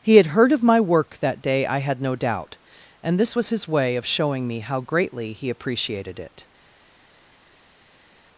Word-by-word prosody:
He 220 0 +6
had 200 -5 +10
heard 225 - +5
of 300 -5 +2
my 230 -1 +6
work 170 -7 +1
that - - -3
day, 135 -1 0
I 135 - -1
had 140 -1 -3
no 130 -1 -2
doubt, 115 -7 -5 0.5
and 170 +3 0
this 235 +2 0
was 240 -3 -1
his 225 -5 -3
way 135 -6 0
of 120 - -6
showing 135 -3 -1
me 115 -1 -6
how 130 +4 -4
greatly 125 - -3
he 125 +4 -8
appreciated 110 -7 -5
it. - - -18
135 Hz, 180 wpm, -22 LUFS, 125-185 Hz, 0.5 s, had